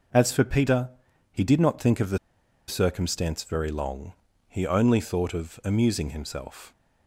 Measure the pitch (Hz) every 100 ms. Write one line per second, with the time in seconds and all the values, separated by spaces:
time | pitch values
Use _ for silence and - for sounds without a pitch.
0 | _ 123 123 - 131 143 135 127 123 -
1 | _ _ _ - 98 151 160 - 120 110
2 | 98 98 _ _ _ _ - - 92 -
3 | 87 - 85 80 - 80 78 76 69 67
4 | 76 - _ _ _ - 87 95 120 113
5 | - 90 90 85 82 - 98 104 117 95
6 | 76 73 73 65 65 - - _ _ _